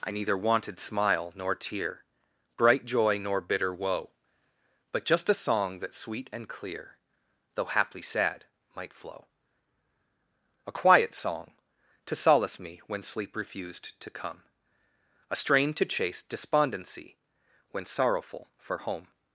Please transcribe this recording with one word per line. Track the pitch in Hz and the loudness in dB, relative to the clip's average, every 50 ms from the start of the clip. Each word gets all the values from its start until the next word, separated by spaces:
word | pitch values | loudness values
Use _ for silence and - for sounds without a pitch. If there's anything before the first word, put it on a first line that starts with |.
| - | -6
I | 98 | -6
neither | 101 104 104 104 101 | -6 -4 -2 -2 -2
wanted | 95 98 110 113 113 - - 92 85 | 0 2 2 2 2 0 -4 -10 -10
smile | - - 110 101 104 101 92 82 85 87 85 | -10 -4 -2 0 2 2 2 0 -2 -6 -8
nor | 92 92 95 95 | -4 -2 -2 -2
tear, | - - - 110 98 87 85 92 - _ _ _ _ _ _ _ _ _ _ _ | -2 -4 -6 -4 -4 -4 -4 -6 -10 _ _ _ _ _ _ _ _ _ _ _
Bright | - 117 117 123 131 120 | 6 6 8 8 6 0
joy | 120 123 120 110 107 104 | 0 2 4 6 6 4
nor | 104 98 101 98 98 | 2 0 0 0 0
bitter | 87 90 101 95 95 92 90 | 2 2 2 2 2 0 -2
woe, | 87 95 95 92 82 80 - _ _ _ _ _ _ _ _ _ _ _ _ _ _ _ _ | -2 0 0 0 0 -2 -8 _ _ _ _ _ _ _ _ _ _ _ _ _ _ _ _
But | - 113 - | -6 -4 2
just | - 160 170 - - | 2 2 2 4 0
a | 196 | 0
song | - - 147 117 107 98 90 92 90 | 0 2 0 2 2 0 -2 -4 -8
that | 95 - - | -8 -10 -10
sweet | - - 110 110 117 127 - | -10 -8 -8 -8 -8 -8 -10
and | - 117 113 | -12 -12 -10
clear, | - - - - 95 85 76 - - - _ _ _ _ _ _ _ _ _ _ _ _ | -12 -12 -10 -10 -8 -8 -10 -12 -14 -20 _ _ _ _ _ _ _ _ _ _ _ _
Though | - 95 | -4 -4
haply | - - 107 101 - - 95 | 2 2 2 2 2 -4 -14
sad, | - - - 110 98 82 85 - - _ _ _ _ _ _ | -12 -4 0 0 0 0 -2 -6 -20 _ _ _ _ _ _
might | 92 92 - | -12 -12 -12
flow. | - - - 82 80 - - _ _ _ _ _ _ _ _ _ _ _ _ _ _ _ _ _ _ _ _ _ _ _ _ _ _ _ _ | -14 -16 -16 -14 -14 -16 -20 _ _ _ _ _ _ _ _ _ _ _ _ _ _ _ _ _ _ _ _ _ _ _ _ _ _ _ _
A | - | -12
quiet | - - - 185 185 147 95 - - | -12 2 6 8 8 8 6 2 -4
song, | - - 98 85 80 85 - _ _ _ _ _ _ _ _ _ _ _ | -6 -4 -4 -4 -4 -10 -14 _ _ _ _ _ _ _ _ _ _ _
to | - 151 | -6 -6
solace | - - 165 151 127 104 95 - - | 2 6 6 6 6 4 0 -4 -10
me | 92 85 87 - - | -10 -12 -12 -14 -8
When | - 107 101 | -6 -6 -6
sleep | 98 - - 113 104 - - | -6 -6 -6 -6 -6 -4 -6
refused | 110 101 - - 101 90 87 87 - - - - _ | -8 -8 -8 -8 -10 -10 -8 -10 -12 -14 -14 -16 _
to | - - | -16 -14
come; | _ - - 85 82 90 _ _ _ _ _ _ _ _ _ _ _ _ _ _ _ _ _ _ | _ -8 -8 -8 -8 -10 _ _ _ _ _ _ _ _ _ _ _ _ _ _ _ _ _ _
A | - | -4
strain | - - - 143 135 139 151 151 | -2 2 4 4 4 4 2 0
to | - 190 | -2 -2
chase | - - - 98 87 87 - | -2 0 -2 -2 -2 -2 -8
despondency, | - _ - - - - - 151 151 135 104 92 90 - - 92 - - _ _ _ _ _ _ _ _ _ _ _ _ | -10 _ -8 -8 -4 0 2 2 2 2 0 -8 -8 -10 -12 -12 -14 -18 _ _ _ _ _ _ _ _ _ _ _ _
When | - 98 90 | -8 -8 -6
sorrowful | - - - 131 123 101 85 - - - 80 - _ _ | -4 -2 0 2 2 2 0 -2 -8 -14 -16 -16 _ _
for | _ - - 90 85 | _ -6 -6 -6 -4
home. | - 113 95 82 90 _ _ _ _ _ | -4 -6 -6 -6 -8 _ _ _ _ _